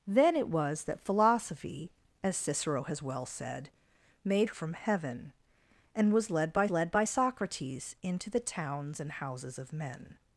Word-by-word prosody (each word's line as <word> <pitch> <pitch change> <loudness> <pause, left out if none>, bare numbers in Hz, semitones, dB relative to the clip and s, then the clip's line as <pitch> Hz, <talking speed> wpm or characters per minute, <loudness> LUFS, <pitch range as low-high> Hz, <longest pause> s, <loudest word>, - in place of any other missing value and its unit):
Then 280 +12 +7
it 275 -5 +1
was 155 -1 0
that - - -6
Philosophy, 200 -6 +3 0.3
as 190 -1 +1
Cicero 150 -1 0
has 155 -2 -5
well 130 -2 -5
said, - - -8 0.5
made 205 +2 +3
from 160 0 -6
heaven, 150 - -2 0.6
and 215 -1 +5
was 225 0 +4
led 160 -2 +1
by 200 +2 +5
led 170 -1 +1
by 210 +1 +5
Socrates 200 - -1
into 185 +3 -3
the 240 - +1
towns 150 - -5
and 150 -1 -6
houses 130 -3 -7
of 130 +2 -11
men. 155 -5 -9
165 Hz, 155 wpm, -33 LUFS, 145-210 Hz, 0.6 s, Then